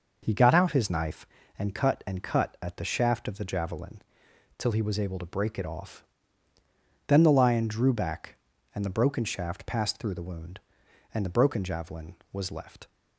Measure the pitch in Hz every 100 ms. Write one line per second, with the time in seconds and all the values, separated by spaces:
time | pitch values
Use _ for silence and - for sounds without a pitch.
0 | _ _ - 101 123 160 185 135 107 82
1 | 80 - - _ _ - 104 - 135 -
2 | - 95 - 139 - _ 107 - - -
3 | 120 117 - 101 92 92 85 80 82 -
4 | _ _ _ _ _ - 123 107 104 101
5 | 101 92 87 95 110 - 85 80 - -
6 | _ _ _ _ _ _ _ _ _ _
7 | - 143 165 139 123 117 113 107 131 113
8 | 85 80 - _ _ _ _ - 98 95
9 | 131 - 110 - 87 85 - 117 107 -
10 | 110 90 87 82 82 92 _ _ _ _
11 | _ 113 92 117 135 110 92 82 82 82
12 | 80 - _ 98 90 78 - - - _
13 | _